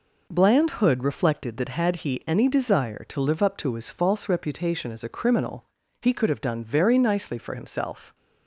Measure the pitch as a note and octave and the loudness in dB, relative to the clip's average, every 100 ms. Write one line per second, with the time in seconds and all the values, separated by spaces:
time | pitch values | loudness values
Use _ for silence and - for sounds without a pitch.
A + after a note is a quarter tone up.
0 | _ _ _ E3 G3 B3+ D#4+ - G3 B2+ | _ _ _ 4 6 6 2 2 2 4
1 | C3 - E3 D3 B2 A2+ B2+ B2 F3 F3 | 0 0 0 0 -6 -4 -4 0 0 0
2 | D3 B2+ - D#3+ B3+ C4+ B3 E3+ A#2+ G#2+ | -4 -4 -2 2 2 2 2 0 0 -8
3 | - - C3+ D#3+ G3+ - C#3 A#2 - - | -8 -2 -2 2 0 0 -4 -4 -8 0
4 | F3+ G#3 - F3 D#3 - E3+ E3+ A#2+ A2+ | 0 0 0 -2 -2 -4 -4 -2 -6 -8
5 | A#2+ - A#3+ A3+ B2 - _ _ _ _ | -10 -2 2 2 0 -8 _ _ _ _
6 | A#3+ B3 G3+ C#3 B2+ A#2 A2 C#3+ G3 B3+ | -2 0 0 0 -2 -4 -2 2 4 4
7 | B3 G3+ - A#2 - - - - - - | 2 0 -4 -8 -6 -10 -6 -6 -6 -8
8 | - _ _ _ | -16 _ _ _